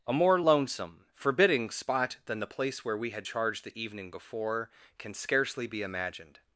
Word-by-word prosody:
A - - 0
more 180 +4 +6
lonesome, 140 - +2
forbidding 140 - +4
spot 130 -1 -1
than 110 - -4
the 105 - -4
place 135 +4 -4
where 105 - -1
we 120 +2 -4
had 110 -2 -9
charged 115 0 -2
the 115 - -11
evening 105 -5 -8
before 110 +3 -5 0.3
can 105 -2 -11
scarcely 135 0 +1
be 110 -2 -6
imagined. 90 -6 -6
115 Hz, 175 wpm, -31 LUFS, 105-135 Hz, 0.3 s, more